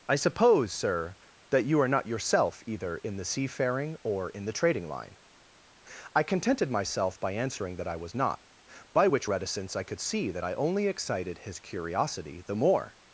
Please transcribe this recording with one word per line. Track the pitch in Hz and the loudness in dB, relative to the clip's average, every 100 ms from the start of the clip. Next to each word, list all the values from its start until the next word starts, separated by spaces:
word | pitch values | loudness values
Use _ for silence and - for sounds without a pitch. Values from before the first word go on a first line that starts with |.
| - | 0
I | |
suppose, | 139 175 - 240 196 110 | 2 2 6 8 8 4
sir, | - 110 87 82 92 - - - | 0 0 0 -4 -10 -20 -20 2
that | 135 | 2
you | 120 151 | 4 4
are | 131 | 6
not | 139 104 | 2 0
yourself | 113 - 190 117 - | -4 2 4 4 0
either | - 107 90 82 | -8 -4 -4 -4
in | 110 98 | -6 -6
the | |
seafaring | 92 - 135 - 127 127 151 160 | -4 -4 -4 0 0 0 -4 -6
or | 113 98 87 | -4 -2 -4
in | 101 | -4
the | 101 | -6
trading | - 170 123 82 | 0 2 2 -4
line?' | 67 50 - - - - - - - - - - | -8 -10 -18 -20 -20 -20 -20 -20 -20 -20 -18 -2
I | 156 | 0
contented | 156 185 214 269 151 | 2 0 2 0 0
myself | 113 95 - 95 - | 0 0 0 -2 0
by | 95 | -4
answering | 101 131 - 95 87 | -2 -4 -4 -6 -4
that | 87 | -6
I | |
was | 85 85 | -6 -6
not, | 120 127 67 - - - - - | -2 -2 -2 -12 -20 -20 -20 -2
by | 156 | 4
which | 190 135 - | 4 4 0
reticence | 95 92 - 95 | -2 -2 -6 -6
I | 98 | -6
could | 95 104 | -6 -8
see | - 220 127 | -4 -2 -2
that | 87 | -2
I | 87 | -4
only | 92 151 196 202 | -2 0 0 -2
excited | 185 - 101 90 85 | -4 -4 -4 -4 -8
his | - 87 | -10 -14
curiosity | - 95 85 90 147 - 76 80 - | -10 -6 -2 0 -2 -4 -10 -12 -6
the | 104 | 2
more. | 151 175 - - - | 2 2 -2 -14 -20